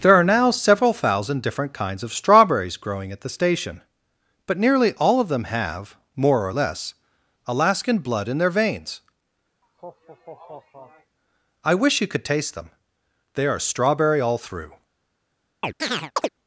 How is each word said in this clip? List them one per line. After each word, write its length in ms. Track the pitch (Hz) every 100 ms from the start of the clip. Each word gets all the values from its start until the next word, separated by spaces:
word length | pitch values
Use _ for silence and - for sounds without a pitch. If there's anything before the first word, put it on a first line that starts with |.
There 140 | 185
are 80 | 190
now 260 | 175 226 247
several 440 | - - 202 240
thousand 500 | 208 120 101 104 139
different 300 | 113 - 143
kinds 280 | - 98 98
of 100 | 117
strawberries 640 | - - 214 202 123 90
growing 360 | - 104 98 95
at 100 | 98
the 80 | 127
station, 520 | - 175 175 - - _ _ _ _ _ _ -
but 100 | 180
nearly 360 | 233 269 226
all 260 | - 160 254
of 80 | 208
them 160 | 131
have" 520 | 101 117 92 85 101 - _
more 320 | - 139 127 95
or 80 |
less 420 | 113 117 - - _ _ _ _ _ -
Alaskan 520 | 123 165 190 - 226
blood 300 | 131 110 101
in 100 | 139
their 200 | 180 185
veins. 420 | 220 98 78 - _ _ _ _ _ _ _ _ 175 _ - 156 170 147 165 147 _ 139 127 _ _ _ _ _ _ _ 151
I 80 |
wish 260 | 180 277 -
you 80 | -
could 160 | 135
taste 300 | - 151 143
them. 160 | - 80 _ _ _ _ _ _
They 120 | - 139
are 140 | 107
strawberry 600 | - - 127 147 156 151
all 160 | 120 120
through. 400 | - 90 78 - _ _ _ _ _ _ _ _ - - 311 247 151 - - _